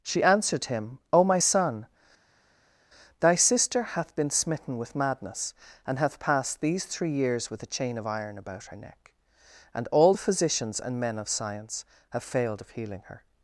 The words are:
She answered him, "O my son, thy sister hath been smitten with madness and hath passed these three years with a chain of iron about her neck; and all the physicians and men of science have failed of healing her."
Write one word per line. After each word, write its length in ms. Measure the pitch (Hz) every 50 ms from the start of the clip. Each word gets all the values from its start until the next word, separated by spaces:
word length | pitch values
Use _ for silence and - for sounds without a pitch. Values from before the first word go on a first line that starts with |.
| _
She 200 | - - 185
answered 440 | - 180 196 214 208 - - 139 -
him, 340 | - 127 110 107 107 131 - _ _
"O 140 | - 170 185
my 160 | 190 185 180
son, 480 | 170 - - 196 180 156 117 107 113 _ _ _ _ _ _ _ _ _ _ _ _ _ _ _ _ _ _ _ _ _ - - - - _ _
thy 140 | - 165 175
sister 480 | 170 - - 247 240 - - - 247
hath 320 | 233 - - 170 160 - _
been 160 | - 147 147
smitten 480 | - - - 165 160 - - - 131 117
with 160 | 117 - -
madness 580 | 139 139 139 131 _ 101 92 - - - - - _ - - - _ _
and 120 | - 135 131
hath 200 | 156 135 - -
passed 420 | - - 147 135 131 - - -
these 260 | - 151 175 185 -
three 240 | - - - 185 165
years 400 | 147 139 135 127 120 120 - -
with 120 | 113 104
a 100 | - -
chain 260 | - - 135 123 120 113
of 80 | 104
iron 320 | 110 107 110 107 104 101 101
about 260 | 92 101 95 - -
her 100 | - -
neck; 360 | 101 - - - _ _ - _ _ _ _ _ _ _ - - - - _ _
and 120 | 117 123 -
all 260 | - 151 160 185
the 120 | 196 190 -
physicians 560 | - 196 - 175 151 - - 123 110 101 -
and 200 | - 123 127 123
men 180 | 120 117 110
of 100 | 110 104
science 580 | - - - 117 104 104 104 107 110 - - - _ _ _ _ _
have 120 | - 120
failed 400 | - - - 131 120 113 107 101
of 80 | 110 -
healing 320 | - 120 113 107 101 90 -
her." 180 | - - - _ _ _ _